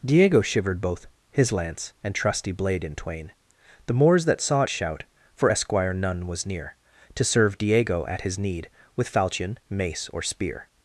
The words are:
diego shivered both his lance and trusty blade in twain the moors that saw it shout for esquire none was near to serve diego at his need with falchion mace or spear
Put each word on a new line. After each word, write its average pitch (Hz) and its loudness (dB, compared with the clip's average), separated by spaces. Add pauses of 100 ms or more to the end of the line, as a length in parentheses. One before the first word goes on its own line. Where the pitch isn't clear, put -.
diego 156 6
shivered 95 0
both 90 -4 (240)
his 131 2
lance 85 -6 (100)
and 101 -6
trusty - -2
blade 92 -2
in 76 -8
twain 80 -10 (540)
the 127 -2
moors 160 6
that - 2
saw 139 2
it 127 0
shout 80 -4 (320)
for 123 4
esquire 92 0
none 92 -4
was 87 -6
near 87 -8 (380)
to - 0
serve 107 4
diego 104 2
at - -6
his 95 -4
need 92 -6 (260)
with 123 -2
falchion 92 -2 (120)
mace 95 -4
or 82 -6
spear - -6 (160)